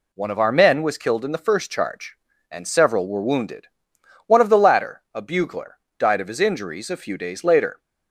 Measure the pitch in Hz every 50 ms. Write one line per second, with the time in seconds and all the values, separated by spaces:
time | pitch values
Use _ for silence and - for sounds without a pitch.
0 | _ _ _ 95 101 104 101 104 110 110 123 156 196 180 135 147 156 156 - -
1 | - 131 117 113 117 139 156 160 _ - 214 180 - - - - 85 62 - _
2 | - - _ _ _ _ _ _ _ _ 78 87 90 - - 170 160 131 117 98
3 | 92 95 101 101 101 123 143 135 113 90 - - _ _ _ _ _ _ _ _
4 | _ _ _ _ _ - 220 240 233 202 214 208 202 185 135 101 98 - - -
5 | _ _ _ 113 104 - 165 180 175 139 - 85 - - - _ _ _ _ _
6 | 120 107 104 98 95 90 113 139 190 214 190 - 101 87 78 90 113 - 180 -
7 | - 101 95 87 90 90 92 - - 170 170 147 107 80 - _ _ _ _ _
8 | _ _